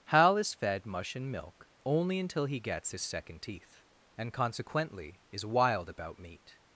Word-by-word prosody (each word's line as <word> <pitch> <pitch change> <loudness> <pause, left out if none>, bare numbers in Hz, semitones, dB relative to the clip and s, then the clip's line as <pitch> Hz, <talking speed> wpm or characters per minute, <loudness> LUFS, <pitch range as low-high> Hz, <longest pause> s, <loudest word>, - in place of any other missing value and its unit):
Hal 170 +5 +9
is 210 -1 +2
fed 100 -3 -1
mush 95 0 -5
and 130 +1 -6
milk 125 - -10 0.2
only 170 +7 +2
until 175 -6 -1
he 140 -2 -3
gets 115 0 -3
his - - -7
second - - -5
teeth, - - -12 0.3
and 115 +1 -6
consequently 125 - -3
is 100 +2 -6
wild 120 -6 +3
about - - -11
meat. 85 -1 -19
125 Hz, 170 wpm, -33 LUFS, 105-155 Hz, 0.3 s, Hal